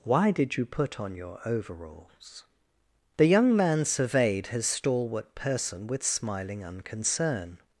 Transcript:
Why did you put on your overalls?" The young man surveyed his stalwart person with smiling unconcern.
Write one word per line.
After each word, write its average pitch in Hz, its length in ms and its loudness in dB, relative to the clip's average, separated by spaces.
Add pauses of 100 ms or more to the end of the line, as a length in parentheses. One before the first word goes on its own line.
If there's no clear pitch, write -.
Why 165 280 4
did 147 260 0
you 123 80 0
put - 340 -4
on 98 160 -8
your 90 300 -12
overalls?" 85 1000 -8 (720)
The 156 100 8
young 226 280 6
man 160 300 4
surveyed 113 600 2
his 117 180 -4
stalwart 120 680 -2
person 117 520 -4
with 131 160 -4
smiling 101 600 -4
unconcern. 92 960 -4 (200)